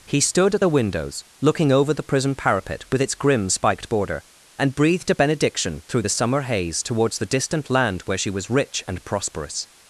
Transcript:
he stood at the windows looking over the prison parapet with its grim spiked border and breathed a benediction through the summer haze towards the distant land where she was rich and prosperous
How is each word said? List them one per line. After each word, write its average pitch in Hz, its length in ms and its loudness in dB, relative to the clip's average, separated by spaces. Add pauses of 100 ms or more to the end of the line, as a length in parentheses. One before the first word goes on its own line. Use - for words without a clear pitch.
he 143 140 0
stood 196 360 2
at 202 60 0
the 196 100 4
windows 98 560 0 (160)
looking 147 300 4
over 139 220 4
the 143 100 -2
prison 139 320 0
parapet 98 560 -2
with 127 100 0
its - 140 -2
grim 120 340 2
spiked - 400 0
border 90 340 -2 (340)
and 135 180 0
breathed 165 360 2
a 185 40 2
benediction 139 760 0
through 123 140 0
the 101 100 0
summer 127 320 0
haze 98 400 -2
towards 113 360 0
the 110 80 -2
distant 135 440 -2
land 120 360 2
where 95 120 -2
she - 120 -2
was 95 200 -6
rich - 380 -2
and 92 160 -8
prosperous - 640 -6 (220)